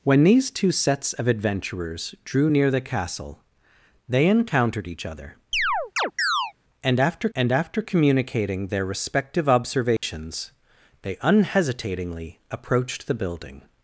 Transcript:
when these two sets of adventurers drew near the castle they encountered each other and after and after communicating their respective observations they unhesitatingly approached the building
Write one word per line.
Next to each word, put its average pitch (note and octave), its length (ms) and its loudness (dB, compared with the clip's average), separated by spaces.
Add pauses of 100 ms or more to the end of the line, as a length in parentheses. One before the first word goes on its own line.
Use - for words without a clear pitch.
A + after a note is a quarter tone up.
when C#3 200 6
these B3 260 6
two - 220 0
sets - 420 0
of A#2+ 140 -2
adventurers G2 880 -2 (100)
drew C#3+ 240 2
near C#3 240 4
the C3 80 0
castle F2 600 -6 (680)
they C3+ 200 2
encountered C3+ 600 2
each F2 180 -12
other D2 300 -12 (1500)
and B2+ 160 0
after E3 360 0
and B2 160 0
after D#3+ 300 -2
communicating B2+ 840 0
their G2 180 -2
respective C#3 640 -2
observations A#2 1000 0 (500)
they G2 200 -6
unhesitatingly A2+ 1160 0 (120)
approached - 560 -2
the C3 80 -2
building F2 480 -6 (200)